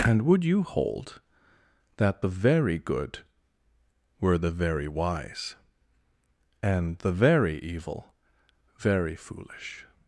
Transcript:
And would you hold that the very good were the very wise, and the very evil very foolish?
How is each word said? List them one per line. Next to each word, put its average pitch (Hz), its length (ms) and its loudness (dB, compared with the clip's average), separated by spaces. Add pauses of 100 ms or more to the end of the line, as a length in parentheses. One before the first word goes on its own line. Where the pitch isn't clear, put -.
And 113 200 4
would 175 200 4
you 180 200 2
hold - 580 -4 (760)
that 101 260 2
the 95 80 0
very 98 500 2
good - 460 -6 (960)
were 92 160 4
the 85 140 0
very 82 360 -2
wise, 80 720 -6 (1040)
and 87 360 0
the 95 120 -2
very 98 480 2
evil - 560 -10 (600)
very 90 400 0
foolish? - 720 -16 (180)